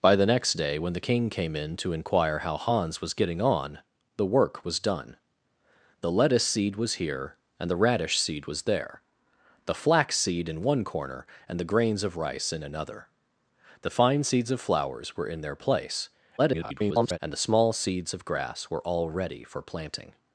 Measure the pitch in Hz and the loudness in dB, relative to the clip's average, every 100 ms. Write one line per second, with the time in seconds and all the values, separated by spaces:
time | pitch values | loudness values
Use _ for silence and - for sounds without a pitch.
0 | 95 98 98 123 - 82 76 73 87 87 | 8 6 6 4 0 -2 -2 0 -2 -4
1 | - 120 117 - 82 78 76 82 92 80 | 0 0 0 -2 -2 -2 -6 -4 -4 -4
2 | - 92 78 76 85 78 - 117 82 82 | 0 2 2 0 -2 -2 0 0 0 -6
3 | 82 - 92 85 123 87 69 76 _ _ | -8 -2 -2 2 2 0 -2 -10 _ _
4 | _ - 95 127 107 - 87 80 107 85 | _ -4 2 4 2 0 -6 -2 -2 -2
5 | 57 - _ _ _ _ _ _ _ _ | -6 -18 _ _ _ _ _ _ _ _
6 | 85 90 139 120 - 113 101 101 113 - | 0 4 4 4 2 0 0 0 -4 -2
7 | 82 67 67 - _ _ 87 87 113 117 | -4 -4 -8 -12 _ _ -2 4 4 4
8 | 80 - - 76 - 76 - 95 - - | 0 -2 -2 -4 -6 -4 -2 -2 -2 -14
9 | _ _ _ _ _ _ - 82 147 160 | _ _ _ _ _ _ -6 0 4 4
10 | 139 - - 87 82 80 110 143 98 80 | 4 0 0 -2 -2 -2 0 0 0 -6
11 | 67 65 - - - 87 82 107 113 104 | -6 -10 -14 -20 -8 -6 2 4 4 2
12 | 101 85 76 65 - 80 73 78 - 107 | -2 -2 -4 -4 -6 -6 -6 -6 -6 -8
13 | - _ _ _ _ _ - - 127 - | -16 _ _ _ _ _ -20 -8 -4 4
14 | 123 143 143 127 117 131 - 80 69 60 | 6 6 4 2 2 -4 2 2 2 -6
15 | - - - 82 73 71 - 123 - - | -10 -6 -6 -4 -8 -4 0 0 0 -8
16 | - _ _ - 147 160 - - 104 - | -8 _ _ 0 2 2 -4 -2 0 2
17 | 120 87 76 - - 110 113 110 - 90 | 0 -2 -6 -4 2 4 4 2 -2 -2
18 | 85 - - 73 64 - - 82 87 87 | -4 -10 -4 -4 -4 -8 -6 -6 -2 -2
19 | 82 85 90 - 60 - - 82 78 - | 0 -2 -4 -8 -10 -12 -8 -8 -8 -10
20 | - _ _ | -14 _ _